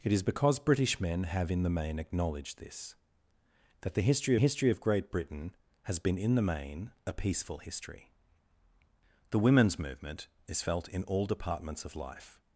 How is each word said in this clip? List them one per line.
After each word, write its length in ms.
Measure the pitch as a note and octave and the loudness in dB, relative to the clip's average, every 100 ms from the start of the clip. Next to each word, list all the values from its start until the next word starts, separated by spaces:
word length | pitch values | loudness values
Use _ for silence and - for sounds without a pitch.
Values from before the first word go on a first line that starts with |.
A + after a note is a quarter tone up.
It 80 | G#2 | 2
is 120 | G2+ | 2
because 360 | F#2 - C#3+ C#3 | 2 2 2 2
British 400 | - C3+ C3 - | 2 2 2 0
men 240 | F2+ F2 | -2 -2
have 280 | F#2 F#2 E2+ | -2 -2 0
in 120 | F2+ | 0
the 60 | F2+ | 2
main 300 | E2+ D#2 D#2 | 0 -2 -6
acknowledged 600 | D#2+ F2 E2+ D2 C#2 - | -4 -2 -2 -2 -10 -14
this, 360 | - - - - _ _ _ _ _ _ _ _ | -16 -14 -16 -18 _ _ _ _ _ _ _ _
that 120 | F#2+ | -4
the 80 | - | 0
history 340 | G2 C#3 - A#2 | 2 2 2 4
history 340 | C#3 - C3 | 4 4 2
of 120 | G#2 | 2
Great 300 | A2 G#2 - | 2 2 0
Britain 440 | F#2 C#2+ D2+ E2 _ _ _ | -6 -4 -10 -10 _ _ _
has 160 | - E2 | -8 -2
been 200 | F#2+ F2+ | 0 0
in 160 | G#2+ | 2
the 60 | B2 | 2
main 500 | G2 D#2 C#2+ D2 A2+ _ - | 2 -2 -6 -10 -12 _ -10
a 60 | |
peaceful 460 | - G2+ F2 - D#2 | -4 -2 -2 -6 -10
history. 520 | - - - - - _ _ _ _ _ _ _ _ _ _ _ _ | -10 -12 -14 -18 -20 _ _ _ _ _ _ _ _ _ _ _ _
The 80 | A2 | 2
women's 400 | A2+ C3+ G#2+ - | 6 8 6 2
movement 500 | D2 C2 D2 D#2 - _ - | -8 -8 -10 -10 -14 _ -8
is 160 | D#2 | -6
felt 280 | - E2+ - | -2 -4 -4
in 160 | F#2 | -8
all 220 | F#2 F#2+ G2+ | -2 -2 0
departments 580 | G2+ - E2+ - D2+ | -2 -4 -6 -6 -10
of 120 | D2 D#2+ | -10 -10
life. 460 | C2 - - - _ | -10 -12 -20 -20 _